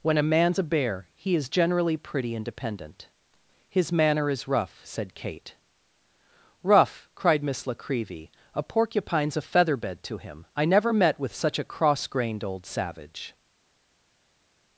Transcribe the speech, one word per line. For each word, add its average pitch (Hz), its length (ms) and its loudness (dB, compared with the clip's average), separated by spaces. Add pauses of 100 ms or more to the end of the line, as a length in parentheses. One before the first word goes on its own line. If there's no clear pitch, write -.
'When 156 160 2
a 151 60 2
man's 160 360 2
a 185 60 0
bear, 131 500 -2
he 185 220 -2
is 143 140 0
generally 170 480 2
pretty 123 360 -4
independent.' 107 760 -8 (600)
'His 180 220 0
manner 151 380 2
is 139 180 -4
rough,' 123 380 -2
said 101 280 -6
Kate. - 440 -10 (1040)
'Rough!' 180 520 4
cried 156 280 2
Miss 143 240 -4
La 127 60 -2
Creevy, 98 580 -6 (240)
'a 147 80 -4
porcupine's 175 720 0
a 151 60 -2
featherbed 135 600 0
to 110 140 -8
him! 82 280 -14 (100)
I 147 80 0
never 202 300 4
met 190 260 4
with 135 160 -4
such - 240 -2
a 135 60 -4
cross - 420 0
grained 113 380 -2
old 95 200 -6
savage. 82 680 -8 (1400)